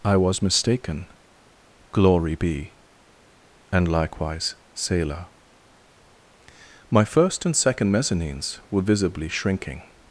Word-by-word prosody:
I 100 -3 +4
was 95 0 +2
mistaken. 100 - +1 0.8
Glory 90 -5 +4
be 80 -3 -4 1.0
and 90 -1 +3
likewise 80 -1 -2 0.2
selah! 85 -1 -3 1.6
My 105 0 +5
first 165 - +2
and 170 -3 0
second 125 -7 +3
mezzanines 85 - -2
were 100 -1 +1
visibly 95 -6 0
shrinking. 95 +2 -4
95 Hz, 95 wpm, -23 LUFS, 80-105 Hz, 1.6 s, My